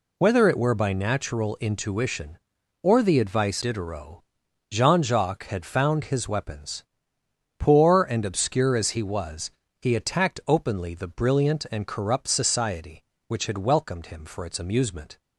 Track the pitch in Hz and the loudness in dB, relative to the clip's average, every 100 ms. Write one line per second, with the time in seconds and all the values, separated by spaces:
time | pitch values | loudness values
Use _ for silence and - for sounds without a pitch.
0 | _ _ 190 247 208 - 120 107 104 95 | _ _ 4 6 4 4 0 2 0 0
1 | 101 139 - 117 107 - 110 107 110 98 | 0 -2 -2 -4 -4 -2 -4 -2 -4 -2
2 | 127 - 78 82 _ _ _ _ 175 240 | -2 -4 -10 -14 _ _ _ _ 4 4
3 | 202 147 101 110 101 - 120 107 85 78 | 6 4 4 0 0 -2 -4 -6 -8 -10
4 | 73 87 _ _ _ _ _ 104 131 175 | -14 -20 _ _ _ _ _ 2 4 4
5 | 123 117 92 95 - 98 - 127 147 156 | 2 0 0 -4 -8 -8 -4 0 0 0
6 | - 127 104 104 - 76 73 - _ _ | -2 -6 -2 -6 -6 -14 -12 -14 _ _
7 | _ _ _ _ _ _ - 147 160 185 | _ _ _ _ _ _ 4 6 8 4
8 | 180 117 104 92 - 127 131 120 104 120 | 2 -2 -2 -4 -2 0 2 2 0 -4
9 | 98 104 82 80 - _ _ _ 131 113 | -4 -4 -6 -10 -12 _ _ _ 0 0
10 | - 170 185 - - 160 - 98 87 87 | 0 -2 -2 -2 0 0 0 -4 -6 -8
11 | 90 - 120 139 143 156 - 110 101 - | -10 -2 0 2 2 -2 -4 -6 -6 -6
12 | 101 131 - - 131 - 113 85 80 80 | -2 -2 -2 -2 0 0 -2 -4 -10 -20
13 | _ _ _ 113 - 98 101 151 - 87 | _ _ _ -6 -4 -2 2 2 0 -10
14 | - 80 78 - 85 - 87 113 123 85 | -10 -16 -12 -10 -8 -8 -2 0 0 -4
15 | - - _ | -16 -20 _